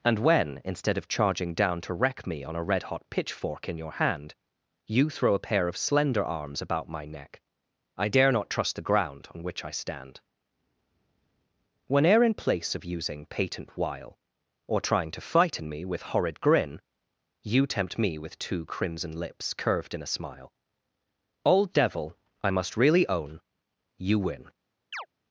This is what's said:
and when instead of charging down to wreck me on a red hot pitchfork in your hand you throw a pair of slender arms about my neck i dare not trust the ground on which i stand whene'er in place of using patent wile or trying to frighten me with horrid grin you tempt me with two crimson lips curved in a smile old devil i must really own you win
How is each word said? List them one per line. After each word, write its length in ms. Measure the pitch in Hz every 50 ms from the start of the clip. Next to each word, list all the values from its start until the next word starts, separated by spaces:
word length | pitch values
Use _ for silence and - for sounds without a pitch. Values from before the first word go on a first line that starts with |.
| -
and 160 | 120 117 101
when 420 | 113 156 170 135 85 73 69 69 -
instead 340 | 92 - - - 107 98
of 100 | 95 -
charging 460 | _ - - 110 98 92 - 90 87 85
down 280 | 104 104 92 87 85
to 120 | - - 90
wreck 320 | 87 123 131 131 - -
me 180 | 95 82 73 67
on 120 | 71 80
a 80 | 85 82
red 200 | 87 101 92 -
hot 200 | - 85 80 _ _
pitchfork 600 | - - - - - - - 85 73 - - -
in 80 | 85
your 160 | 80 80 78 -
hand 400 | - 156 135 92 73 73 73 - _ _ _ _ _ _ _ _ _ _
you 220 | - 110 120 143 156
throw 240 | - - 127 113 101
a 120 | 95 -
pair 220 | - 110 98 90
of 100 | 87 87
slender 460 | - - - 143 143 151 143 120 110 87
arms 380 | - 85 78 76 71 71 -
about 280 | 92 - 90 82 67 82
my 160 | 80 78 76
neck 360 | 76 76 71 69 - - _ _ _ _ _ _ _ _ _ _ _ _
i 100 | - 98
dare 240 | 107 101 131 135 135
not 180 | 131 110 101 _
trust 280 | - - - - -
the 40 | -
ground 460 | 80 - 101 104 90 73 69 69 - - -
on 80 | 82 85
which 200 | 90 - - -
i 80 | 76
stand 500 | - - - 90 80 69 65 67 67 - _ _ _ _ _ _ _ _ _ _ _ _ _ _ _ _ _ _ _ _ _ _ _ _ _ _ _ _ _ _ _ _ _ _
whene'er 360 | 135 143 147 170 208 233 240
in 80 | 233 220
place 400 | - - - 101 85 - - -
of 120 | 85 82
using 420 | 87 87 82 78 - 76 73 76
patent 500 | _ - - 98 90 - - - - -
wile 400 | 90 87 78 69 69 65 55 - _ _ _ _ _ _ _ _ _ _
or 140 | - 113 101
trying 300 | - - 110 95 85 82
to 100 | - 92
frighten 480 | - - - 165 185 175 - - 78 78
me 160 | 76 76 90
with 160 | 92 90 -
horrid 400 | - - - 107 87 85 - -
grin 380 | - 147 160 143 87 71 71 - _ _ _ _ _ _ _ _ _ _ _ _ _
you 240 | 104 110 131 139
tempt 320 | 135 - 107 92 92 - -
me 180 | 110 95 78
with 220 | 78 76 80 - _
two 260 | - - 98 85 80
crimson 520 | - - - 104 87 82 80 - 82 80
lips 360 | 82 85 - - _ - - -
curved 400 | - - 117 101 85 82 - -
in 80 | 80
a 120 | 76 73 -
smile 380 | - 85 71 65 67 65 - _ _ _ _ _ _ _ _ _ _ _ _ _ _ _ _ _ _ _
old 280 | 143 180 190 208 196 _
devil 420 | 151 127 101 - 82 78 82 - _ _ _ _ _ -
i 60 | 101
must 280 | 95 92 92 - -
really 300 | 110 123 147 160 185 175
own 320 | - 95 85 76 71 80 - _ _ _ _ _ _ _ _ _ _ _
you 200 | _ 95 95 107
win 340 | 107 95 87 73 65 64 - _ _ _ _ _ _ _ _ - - - _ _ _ _ _